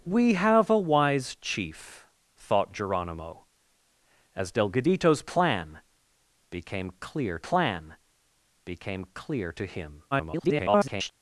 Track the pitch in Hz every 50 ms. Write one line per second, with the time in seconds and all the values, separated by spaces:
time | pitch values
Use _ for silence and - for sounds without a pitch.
0 | _ 175 185 240 240 240 214 175 190 220 220 226 214 - 220 220 185 160 147 147
1 | 147 143 139 139 127 - - _ - - - 117 92 80 80 - - - - -
2 | - _ _ _ _ _ _ _ - - 110 101 95 - 92 - 104 98 98 90
3 | 87 87 82 82 80 82 80 - _ _ _ _ _ _ _ _ _ _ _ _
4 | _ _ _ _ _ _ _ - 95 92 - 113 104 101 90 127 123 160 190 -
5 | - 170 151 - - - - 165 180 165 117 92 82 78 78 - _ _ _ _
6 | _ _ _ _ _ _ _ _ _ _ - 87 - - - 95 92 92 - _
7 | - - - 160 131 98 85 85 - - 170 180 170 127 95 82 78 78 76 _
8 | _ _ _ _ _ _ _ _ _ _ _ _ _ 95 87 - - 107 95 95
9 | 95 _ _ - - - 156 123 92 85 - - 104 92 - 104 82 76 76 73
10 | _ _ 139 135 156 80 - 247 - 175 - 147 - - 208 208 202 - - 98
11 | - - _ _